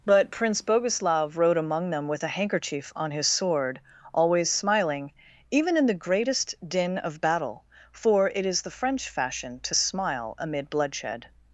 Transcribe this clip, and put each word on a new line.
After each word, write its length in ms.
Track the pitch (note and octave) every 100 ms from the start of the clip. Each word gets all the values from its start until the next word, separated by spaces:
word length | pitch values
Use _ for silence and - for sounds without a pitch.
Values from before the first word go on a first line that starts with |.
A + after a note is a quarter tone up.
But 280 | - G3+ G3
Prince 320 | - A3+ G#3
Boguslav 720 | - A3+ A#3+ - F#3 D#3+ D3+ D#3+
rode 200 | E3+ E3+
among 340 | D#3 D#3 F3+
them 160 | D3+ D3
with 160 | D3+
a 40 | D#3+
handkerchief 640 | F3 G3+ F#3 - C#3+ -
on 160 | - D#3
his 160 | D3 C#3+
sword, 520 | - F#3 D3+ C3 C3+ - - -
always 340 | - E3 F3 E3+
smiling, 640 | - G3+ G#3+ E3+ C#3+ C#3+ _ - - _
even 260 | C#4 E4 E4
in 80 |
the 80 | C4
greatest 640 | F3+ F3 F#3+ A#3+ C4 - - E3+
din 300 | F#3 F3+ F#3
of 240 | E3+ D3+
battle, 440 | D#3+ E3+ C3+ G#2 _ - -
for 380 | - A3+ G3+ F#3+
it 180 | G3 F#3+
is 160 | F3+
the 80 | -
French 360 | - B3+ C4+ -
fashion 500 | - B2+ - C3 B2+
to 160 | -
smile 640 | - - F#3 F#3 C3 A2+ -
amid 320 | D#3+ D3 C#3+
bloodshed. 580 | D3+ C#3+ - A#2 A#2 - _ _